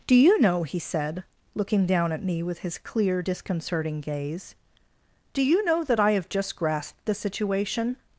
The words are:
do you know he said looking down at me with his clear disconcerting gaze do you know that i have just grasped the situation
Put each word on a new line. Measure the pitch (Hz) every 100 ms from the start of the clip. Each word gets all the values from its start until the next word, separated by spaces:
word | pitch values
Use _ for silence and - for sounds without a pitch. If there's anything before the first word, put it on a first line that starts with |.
| -
do |
you | 254 294 415
know | 214 175
he | 165 180
said | - 160 151 170 - _ _
looking | 220 196 208
down | 180 180 170
at | 160
me | 185 170
with | 170 175
his | 175 -
clear | - 226 196 185
disconcerting | 175 185 - 175 - 165 156 151
gaze | 147 147 143 170 - - _ _ _ _ _ _ _
do | -
you | 269 359
know | 392 330
that | 311 220
i | 208
have | 202 170
just | 196 196 -
grasped | 160 156 - _ -
the |
situation | 208 196 - 208 196 208 - 233 247 _